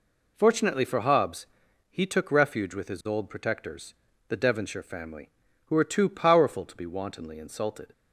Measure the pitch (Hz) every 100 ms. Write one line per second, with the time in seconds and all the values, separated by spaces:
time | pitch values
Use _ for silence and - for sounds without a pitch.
0 | _ _ _ _ 214 220 202 131 123 123
1 | 117 139 92 85 - _ _ _ _ -
2 | 190 190 - 147 139 117 95 98 - 92
3 | 107 107 98 104 113 110 - 76 - _
4 | _ _ _ 113 127 110 95 98 - 90
5 | 80 78 73 _ _ _ _ 156 151 -
6 | 196 - 165 170 135 - 85 - 85 92
7 | 98 - 80 78 78 - 107 - - _
8 | _